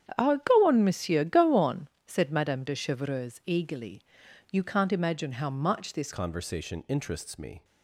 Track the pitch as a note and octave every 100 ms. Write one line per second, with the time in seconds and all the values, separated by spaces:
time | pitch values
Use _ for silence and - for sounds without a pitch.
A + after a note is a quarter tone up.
0 | - - B3+ C#4+ - A#4+ F#4+ A#3+ G3 E3+
1 | - D#3 D#3+ E4+ E4 B3+ D3 - D3 _
2 | - - D3 D3+ C#3+ C3 C3+ C#3 - B2+
3 | C#3+ C3+ B2 - - F3 E3 C#3 A2 F#2+
4 | _ _ - - _ F#3+ F#3 G3+ F#3+ F#3+
5 | E3+ E3 D3+ A#2+ C#3+ C3+ D#3 G#3 - -
6 | C#3 - F2+ E2 - E2+ - E2 - C#3
7 | - D#2 - - C2+ - _ _